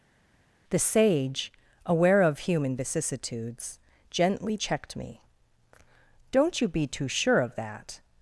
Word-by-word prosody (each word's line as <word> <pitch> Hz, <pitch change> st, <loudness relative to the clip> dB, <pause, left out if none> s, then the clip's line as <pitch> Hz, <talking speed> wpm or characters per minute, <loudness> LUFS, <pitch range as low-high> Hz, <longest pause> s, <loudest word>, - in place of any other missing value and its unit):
The -, -, +2 dB
Sage, 150 Hz, -, +2 dB, 0.3 s
aware 175 Hz, +3 st, +5 dB
of 155 Hz, -6 st, +3 dB
human 145 Hz, -8 st, -1 dB
vicissitudes, 125 Hz, -4 st, -5 dB, 0.3 s
gently 200 Hz, -, 0 dB
checked 210 Hz, -, -4 dB
me: -, -, -13 dB, 1.1 s
'Don't 290 Hz, +5 st, +2 dB
you 240 Hz, -, +3 dB
be 160 Hz, -5 st, -2 dB
too 135 Hz, +2 st, -6 dB
sure 245 Hz, -, +3 dB
of 120 Hz, -, -5 dB
that.' 110 Hz, -1 st, -11 dB
160 Hz, 115 wpm, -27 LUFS, 130-200 Hz, 1.1 s, aware